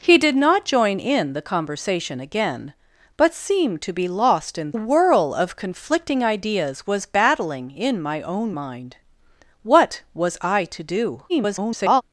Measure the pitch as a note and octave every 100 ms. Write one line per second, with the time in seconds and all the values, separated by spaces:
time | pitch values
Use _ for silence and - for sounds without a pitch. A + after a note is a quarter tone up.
0 | - E4+ D4+ C4+ D4 G4 - C4 G#3+ G3
1 | - C#4 D3 C#3 - F3+ D3+ D3 - F3+
2 | - C3 C#3 G#3+ G3+ A#2 C#3+ _ _ _
3 | _ - D#4+ - - G4 D4 D#3+ - F3
4 | F3+ F#3 B3 E3+ - - D3+ A3 A3 D4+
5 | F4+ B3 D3+ B2+ F3+ - F#3+ F3+ - E4
6 | - C4+ A#3 G#3+ G#3+ G#3 C#3+ C3+ - G3+
7 | - G3+ A#3 D4+ E3+ C3+ B2+ C#3 B3 A3
8 | D3 D#3 D#3+ F#3+ A3+ D3+ C#3 B2 B2+ -
9 | _ _ _ _ _ _ G#3+ D#4 C4+ -
10 | _ D#3+ F3 - F3 G3+ E3 - D#3 F#3
11 | A3+ B2 - E4+ G#3 G3 G#3+ A3+ G3 B3+
12 | -